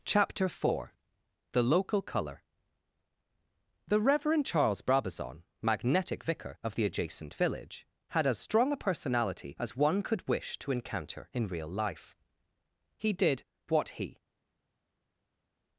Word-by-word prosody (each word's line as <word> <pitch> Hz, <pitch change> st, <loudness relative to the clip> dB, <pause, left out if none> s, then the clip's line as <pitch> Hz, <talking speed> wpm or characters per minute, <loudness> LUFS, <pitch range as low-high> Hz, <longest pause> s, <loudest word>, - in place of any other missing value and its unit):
CHAPTER 200 Hz, -2 st, +3 dB
four -, -, -1 dB, 0.6 s
The 125 Hz, -, +4 dB
Local 185 Hz, -, +3 dB
Colour -, -, -4 dB, 1.5 s
The 210 Hz, -, +4 dB
Reverend 290 Hz, +5 st, +3 dB
Charles 145 Hz, -, +2 dB
Brabazon, 95 Hz, -, 0 dB, 0.2 s
magnetic 120 Hz, -, +1 dB
Vicar 165 Hz, 0 st, -4 dB
of 115 Hz, -2 st, -4 dB
the 110 Hz, -, +2 dB
adjacent 80 Hz, -6 st, -2 dB
Village, -, -, -2 dB, 0.2 s
had 160 Hz, -2 st, +1 dB
as 125 Hz, -6 st, +3 dB
strong 235 Hz, -, +4 dB
a 290 Hz, -, 0 dB
personality 120 Hz, -, 0 dB
as -, -, 0 dB
one 150 Hz, +9 st, +3 dB
could 220 Hz, -2 st, -2 dB
wish -, -, -1 dB
to 140 Hz, -, -5 dB
encounter 105 Hz, -, -4 dB
in 120 Hz, -3 st, -1 dB
real 85 Hz, -4 st, -5 dB
life. 95 Hz, -2 st, -4 dB, 0.8 s
He 215 Hz, 0 st, +1 dB
did 145 Hz, -9 st, +2 dB, 0.3 s
what -, -, +1 dB
he -, -, -7 dB
135 Hz, 125 wpm, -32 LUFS, -, 1.5 s, The